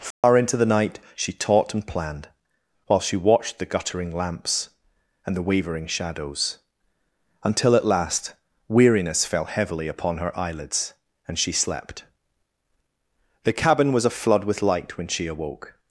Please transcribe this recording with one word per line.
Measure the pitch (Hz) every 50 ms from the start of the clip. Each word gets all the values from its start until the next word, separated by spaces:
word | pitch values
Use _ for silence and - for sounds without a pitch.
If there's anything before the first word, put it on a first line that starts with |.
Far | - - _ _ - 123 123
into | 123 123 117 -
the | 120 117
night | 113 110 107 107 95 - - _ - _
she | - - -
taught | 92 _ - - 104 104 - - -
and | 107 -
planned, | - - 90 80 76 73 73 76 - _ _ _ _ _ _ _ _ _ _ _
while | _ 104 92
she | - - -
watched | 95 85 104 113 - - - - -
the | 92
guttering | - - 95 - - - 90 90 87 82
lamps | 85 90 87 85 - _ - - - - - _ _ _ _ _ _ _ _ _ _ _
and | - 95
the | 90
wavering | 87 95 98 95 82 85 82 80 80
shadows, | 82 - - 92 85 80 80 76 71 71 - - - - _ _ _ _ _ _ _ _ _ _ _ _ _ _ _ _ _ -
until | 101 107 - - 127 120
at | 117 -
last | 107 98 90 85 78 - - - - - _ _ _ _ _ _
weariness | _ 110 120 123 123 113 101 87 82 76 - -
fell | - - 85 80
heavily | - - 107 104 87 85 80 80
upon | 78 76 - - 87 85
her | 80 87 87 -
eyelids | - 90 85 82 76 71 69 - - - - _ _ _ _ _ _ _
and | - 82 -
she | - 90
slept. | 85 - - - 82 67 - - - - - _ _ _ _ _ _ _ _ _ _ _ _ _ _ _ _ _ _ _ _ _ _ _ _ _ _ _ _
The | - 107
cabin | - - 160 156 143 143 143 131
was | 120 110
aflood | 117 - - - 117 107 104 101
with | 104 104 -
light | 104 98 90 87 - - -
when | - 87
she | 85 - - 87
awoke. | 82 80 78 80 73 65 - - - _ _ _ _